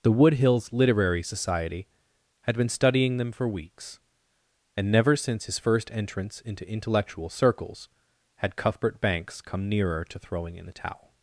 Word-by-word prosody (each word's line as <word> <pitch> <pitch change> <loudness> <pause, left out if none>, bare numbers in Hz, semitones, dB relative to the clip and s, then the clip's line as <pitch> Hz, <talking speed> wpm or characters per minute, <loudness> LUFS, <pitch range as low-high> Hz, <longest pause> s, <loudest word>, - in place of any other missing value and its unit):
The 115 - +6
Wood 150 +8 +8
Hills 125 -5 +3
Literary 105 -9 +4
Society 90 -2 -4 0.5
had 120 -1 -2
been 120 -1 +1
studying 130 +2 +3
them 120 -1 -3
for 120 +2 -3
weeks, 90 -7 -9 0.8
and 100 0 -1
never 115 +7 +6
since 120 -6 -3
his 95 - -3
first 115 0 +1
entrance 105 -2 -6
into 105 -4 -10
intellectual 105 -6 -2
circles - - 0 0.5
had - - -3
Cuthbert - - -1
Banks 85 -1 -2
come 95 +2 -6
nearer 95 -6 0
to - - -14
throwing 85 -5 -8
in 85 - -15
the - - -15
towel. - - -11
110 Hz, 160 wpm, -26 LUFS, 95-120 Hz, 0.8 s, Wood